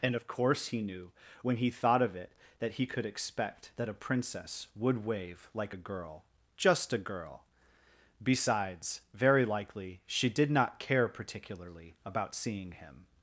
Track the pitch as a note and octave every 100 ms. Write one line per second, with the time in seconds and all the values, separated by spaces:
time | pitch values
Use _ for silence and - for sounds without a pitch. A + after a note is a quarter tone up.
0 | B2+ A#2+ - - B2+ C#3 - A#2 G#2 F#2
1 | F2+ _ - - B2 A#2 B2 A#2+ A#2+ B2
2 | A#2 F2+ F2+ _ - _ A#2 A#2 B2+ -
3 | A2 - - - G#2 - - - A#2 G2+
4 | - B2+ A#2+ F#2 E2 - - G#2 B2 B2
5 | G#2+ G#2 F2+ E2+ - A2 G#2 F#2+ E2+ F#2+
6 | E2 E2 _ _ _ - F#3+ F3 - A2+
7 | F#2 F#2+ D#2 C#2 _ _ _ _ _ _
8 | _ _ G#2+ B2+ - G#2+ F#2+ F2 - -
9 | _ G2+ C3 C3+ A#2 G#2 G2 G#2 F#2+ F#2
10 | - - B2+ G#2+ D3 C#3+ A#2 - - C3+
11 | A#2 - G#2 G#2 - F#2+ F2 E2+ E2 -
12 | G2 G2+ G2 - A#2+ G2+ F#2 E2+ E2 C2+
13 | - _